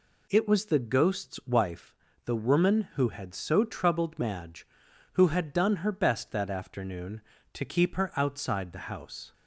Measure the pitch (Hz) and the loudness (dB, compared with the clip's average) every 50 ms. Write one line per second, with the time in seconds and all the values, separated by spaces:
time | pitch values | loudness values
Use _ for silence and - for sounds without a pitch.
0 | _ _ _ _ _ _ - 220 226 202 214 196 - - 165 139 123 110 120 131 | _ _ _ _ _ _ 2 2 4 4 2 2 2 2 2 2 2 2 2 4
1 | 151 190 185 - - _ - - _ 127 120 120 104 90 85 - - - _ _ | 4 4 2 -2 -8 _ -14 -14 _ 2 2 2 2 2 -4 -10 -14 -20 _ _
2 | _ _ _ _ _ - 120 113 107 120 139 156 175 190 208 220 190 - - - | _ _ _ _ _ -4 -4 -2 2 4 4 6 6 4 4 2 -2 -4 -2 0
3 | 127 113 - - 98 90 90 - - - 151 185 233 233 - - - 175 165 165 | 0 0 0 -6 -12 -12 -12 -12 -2 2 2 2 2 0 -4 0 0 0 0 0
4 | 165 156 - - 127 110 98 90 85 85 82 - - _ _ _ _ _ _ - | -4 -4 -4 -4 -4 -4 -4 -6 -8 -12 -14 -18 -20 _ _ _ _ _ _ -20
5 | _ _ _ - 185 160 151 180 165 147 - 175 180 214 214 160 165 214 190 - | _ _ _ 4 4 4 4 -2 -4 -2 -2 0 2 2 0 0 -2 -4 -2 2
6 | 190 143 113 - - _ - 107 101 95 98 92 92 - - 95 95 95 92 90 | 0 0 0 0 -6 _ -4 -4 -2 -2 -4 -6 -6 -8 -10 -10 -8 -6 -6 -6
7 | 90 92 107 107 _ _ _ _ _ _ _ - 135 127 - 175 175 175 - 185 | -6 -8 -10 -12 _ _ _ _ _ _ _ -10 -8 -4 2 0 0 2 0 -4
8 | 190 180 - 147 143 143 139 - - - 110 98 95 90 87 90 - - 104 85 | -4 -2 -2 -2 -2 -2 -2 -6 -4 -2 -2 -2 -4 -6 -10 -12 -10 -8 -10 -10
9 | 71 - - - - - _ _ _ | -10 -14 -14 -16 -16 -18 _ _ _